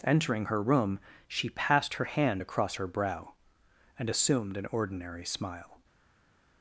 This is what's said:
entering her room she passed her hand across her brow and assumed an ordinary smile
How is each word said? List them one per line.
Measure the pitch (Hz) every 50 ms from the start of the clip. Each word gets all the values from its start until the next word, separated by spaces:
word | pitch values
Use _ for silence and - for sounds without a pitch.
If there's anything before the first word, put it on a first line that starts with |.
| -
entering | 131 143 156 160 - 117 107 104
her | 98 110 104 104
room | 117 147 139 110 98 98 98 - - - - -
she | _ - - - 117
passed | - - - - 147 143 - - -
her | - 131
hand | - - 151 147 127 101 95
across | 92 - - - 107 95 -
her | - 98
brow | 90 87 104 101 98 87 82 87 - - _ _ _ _ _ _ _ _ _ _ _ _
and | - 120 110
assumed | 110 - - - 147 123 107 98 95
an | 101 95
ordinary | - - 113 110 95 95 90 87 87 85 85 87
smile | - - - 110 92 87 85 - - - - _ _ _ _ _ _ _ _ _ _ _ _ _ _ _ _